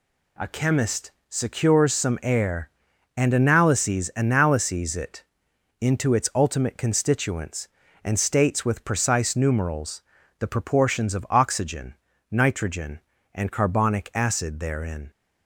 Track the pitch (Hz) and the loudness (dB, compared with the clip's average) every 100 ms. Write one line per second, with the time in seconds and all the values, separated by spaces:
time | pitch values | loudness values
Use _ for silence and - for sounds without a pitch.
0 | _ _ _ - 95 - 156 156 110 - | _ _ _ -12 -10 -4 0 2 2 -4
1 | - _ _ - 117 - 160 156 151 - | -10 _ _ -6 -6 0 4 6 4 2
2 | 131 120 127 120 101 85 82 _ _ _ | -2 -2 0 0 0 -2 -8 _ _ _
3 | _ - 127 123 135 160 170 127 - 95 | _ -2 2 4 4 6 6 4 0 -2
4 | 87 - 117 131 151 131 - 90 85 85 | -4 -2 0 4 4 2 0 -4 -4 -6
5 | 71 - _ _ _ _ _ _ 123 131 | -8 -14 _ _ _ _ _ _ 0 0
6 | 139 113 - 123 143 139 127 - 117 107 | 2 0 0 0 2 2 -2 -2 -2 0
7 | - 143 - 82 78 - - _ _ _ | 0 0 -2 -6 -8 -12 -16 _ _ _
8 | - 107 - 143 143 - 120 110 - 104 | -4 -2 0 2 2 0 -4 -4 -4 -2
9 | - 120 117 123 139 117 87 78 78 - | 0 0 0 0 2 2 0 -4 -8 -14
10 | _ _ _ _ 107 120 - 139 131 - | _ _ _ _ -6 -6 0 2 2 0
11 | 107 95 - 123 127 - 82 76 64 - | -2 -4 0 2 2 -2 -6 -8 -12 -18
12 | _ _ _ 110 131 - 104 87 76 76 | _ _ _ 2 2 0 -6 -4 -8 -10
13 | _ _ _ - 98 - 104 104 107 104 | _ _ _ -6 -6 0 0 2 2 0
14 | - 110 117 - 82 78 82 78 80 76 | -4 -4 -2 -2 -6 -6 -6 -6 -8 -10
15 | 73 _ _ _ | -14 _ _ _